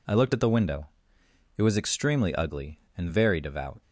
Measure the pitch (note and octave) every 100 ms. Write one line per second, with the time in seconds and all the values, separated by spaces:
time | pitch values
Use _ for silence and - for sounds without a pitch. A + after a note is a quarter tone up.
0 | - G#2 B2+ A#2+ A#2+ A#2 F#2 C#2+ D2 _
1 | _ _ _ _ _ - G#2+ G#2 - -
2 | D3 D3 F#2+ C#2+ D#2+ C#2+ C#2+ D2+ _ -
3 | F2 E2+ A2 E2+ D2 C#2+ C2+ - _